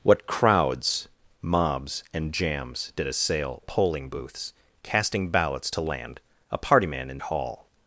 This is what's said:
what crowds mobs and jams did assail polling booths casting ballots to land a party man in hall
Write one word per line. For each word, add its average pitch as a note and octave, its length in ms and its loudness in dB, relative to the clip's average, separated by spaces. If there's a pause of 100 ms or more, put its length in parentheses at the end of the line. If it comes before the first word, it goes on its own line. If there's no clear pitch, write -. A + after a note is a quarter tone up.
what G2+ 220 6
crowds D#2 800 2 (360)
mobs D#2+ 680 0
and D#2 220 -4
jams C#2+ 640 -4
did D#2+ 100 -4
assail C2+ 560 -2
polling D#2 480 0
booths - 440 -10 (320)
casting G2+ 480 -2
ballots D2 400 0
to E2+ 100 -2
land B1+ 400 -6 (300)
a - 80 -2
party B2 260 6
man C2 240 -6
in C2+ 100 -12
hall C#2+ 500 -6 (200)